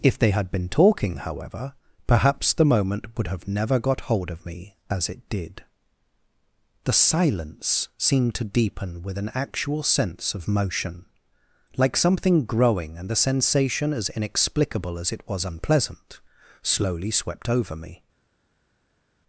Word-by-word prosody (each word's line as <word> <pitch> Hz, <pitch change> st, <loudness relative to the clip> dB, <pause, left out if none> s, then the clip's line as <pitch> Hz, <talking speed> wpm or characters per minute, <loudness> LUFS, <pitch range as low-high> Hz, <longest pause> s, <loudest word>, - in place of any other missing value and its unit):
If 135 Hz, -, +4 dB
they 115 Hz, -4 st, +4 dB
had 95 Hz, -2 st, -1 dB
been 90 Hz, -2 st, -4 dB
talking, 150 Hz, -, +4 dB
however, 135 Hz, +4 st, -9 dB, 0.3 s
perhaps 135 Hz, +4 st, +4 dB
the 160 Hz, -, +4 dB
moment 105 Hz, -3 st, 0 dB
would 110 Hz, -5 st, -2 dB
have 90 Hz, +1 st, -7 dB
never 110 Hz, +6 st, 0 dB
got 135 Hz, +2 st, -1 dB
hold 100 Hz, -7 st, -2 dB
of 85 Hz, 0 st, -11 dB
me 90 Hz, +4 st, -12 dB
as 95 Hz, -4 st, -1 dB
it -, -, -13 dB
did. -, -, -8 dB, 1.2 s
The -, -, 0 dB
silence 110 Hz, -, +3 dB
seemed 125 Hz, -4 st, +3 dB
to 120 Hz, -, -4 dB
deepen 100 Hz, -5 st, -3 dB
with 95 Hz, 0 st, -7 dB
an 105 Hz, +2 st, -5 dB
actual 145 Hz, +3 st, -3 dB
sense 95 Hz, -, +1 dB
of 95 Hz, -2 st, -9 dB
motion, 95 Hz, -3 st, -2 dB, 0.7 s
like 130 Hz, -1 st, +2 dB
something 175 Hz, -4 st, +3 dB
growing, 105 Hz, -9 st, +1 dB
and 95 Hz, +5 st, -10 dB
the 115 Hz, -, -2 dB
sensation 135 Hz, +3 st, +2 dB
as 110 Hz, -8 st, -2 dB
inexplicable 105 Hz, -, -1 dB
as 85 Hz, +1 st, -1 dB
it -, -, -9 dB
was 95 Hz, -2 st, -3 dB
unpleasant 100 Hz, -, -2 dB, 0.4 s
slowly 95 Hz, +1 st, 0 dB
swept 110 Hz, -, -1 dB
over 120 Hz, -9 st, -1 dB
me. 80 Hz, -, -15 dB
105 Hz, 145 wpm, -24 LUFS, 90-135 Hz, 1.2 s, If